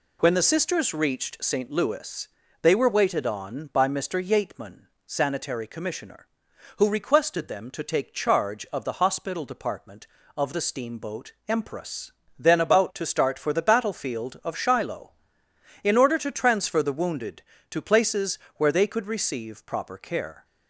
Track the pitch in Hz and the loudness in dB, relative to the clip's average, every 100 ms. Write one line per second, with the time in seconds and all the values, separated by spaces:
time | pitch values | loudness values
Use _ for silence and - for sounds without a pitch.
0 | _ _ 170 180 - 311 - 349 269 151 | _ _ 2 4 2 2 0 0 -2 -2
1 | 151 131 - - - 135 127 143 135 98 | -2 -2 -8 -8 -4 -4 -4 -2 -2 -4
2 | - - - _ _ _ 160 202 254 202 | -10 -14 -14 _ _ _ 4 4 4 4
3 | 190 170 120 104 95 127 156 139 135 143 | 2 0 -2 -4 -8 -10 -2 2 2 0
4 | - 185 185 214 202 - 104 - _ _ | -4 -6 0 0 0 -12 -14 -16 _ _
5 | _ - 143 135 143 120 110 - 180 - | _ -2 0 0 -4 -6 -6 -8 -8 -8
6 | 98 - _ _ _ _ - - 208 208 | -14 -20 _ _ _ _ -20 2 2 2
7 | - 302 - 175 127 104 113 - 151 151 | 4 2 4 -8 -8 -10 -10 -10 -4 -4
8 | 135 - 233 160 101 107 - 135 117 - | -4 -6 2 2 2 -8 -8 -6 -6 0
9 | 190 - - 175 135 127 123 98 - 101 | 0 0 -6 -8 -8 -6 -6 -6 -12 -20
10 | - _ _ - 139 147 - - 120 117 | -20 _ _ -4 -2 -2 -4 -6 -8 -8
11 | 110 110 - _ - 226 220 104 - - | -8 -8 -10 _ -2 -2 -2 -10 -10 -12
12 | - _ _ - 139 170 160 180 185 - | -14 _ _ 2 4 6 6 4 4 -4
13 | 160 - 135 135 151 151 165 233 220 175 | -4 2 0 0 -2 0 4 4 2 -6
14 | 135 113 123 - 170 156 - 247 143 90 | -6 -6 -8 -6 -8 -2 0 0 0 -6
15 | - _ _ _ _ _ _ - 202 220 | -12 _ _ _ _ _ _ -4 2 4
16 | 269 311 285 - 247 214 - 160 143 139 | 4 4 -2 0 2 2 0 0 0 -2
17 | 180 151 110 82 _ _ _ 160 - 214 | -2 -2 -8 -12 _ _ _ -8 2 4
18 | 226 208 196 - - _ 151 156 208 226 | 4 -2 -4 -6 -14 _ 2 4 2 0
19 | 196 220 - 131 110 107 - 110 - 95 | -6 -6 -4 -6 -8 -14 -6 -6 -6 -12
20 | - 170 78 - _ _ | -6 -6 -6 -12 _ _